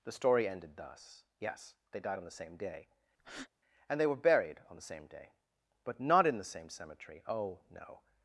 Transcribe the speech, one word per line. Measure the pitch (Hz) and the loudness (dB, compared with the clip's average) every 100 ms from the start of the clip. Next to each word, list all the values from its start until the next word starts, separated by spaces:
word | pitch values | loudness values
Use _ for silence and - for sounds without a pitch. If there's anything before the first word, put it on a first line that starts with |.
The | - | -10
story | - 131 123 104 | 2 4 6 4
ended | 92 82 73 | -4 -10 -12
thus: | 71 - - - _ _ | -14 -14 -20 -20 _ _
'Yes, | 107 - - _ _ | -8 -8 -16 _ _
they | - | -6
died | 104 95 | -4 -4
on | |
the | 85 | -8
same | - 82 85 | -12 -12 -8
day, | 98 80 - _ _ _ - - 262 _ _ _ _ | -8 -10 -16 _ _ _ -16 -14 -14 _ _ _ _
and | 147 | 2
they | 151 | 2
were | 131 | 4
buried, | 170 147 82 73 - | 6 6 4 -10 -18
on | 85 | -18
the | |
same | - 78 76 | -12 -12 -12
day. | 73 - _ _ _ _ _ | -16 -18 _ _ _ _ _
But | - 120 | -10 -4
not | 139 175 170 | 6 6 6
in | 113 | 2
the | |
same | 92 85 80 | -6 -12 -14
cemetery, | - 80 78 - 78 - | -14 -14 -14 -16 -14 -6
oh | 110 101 87 _ | -4 -4 -8 _
no! | - - - _ _ | -16 -16 -18 _ _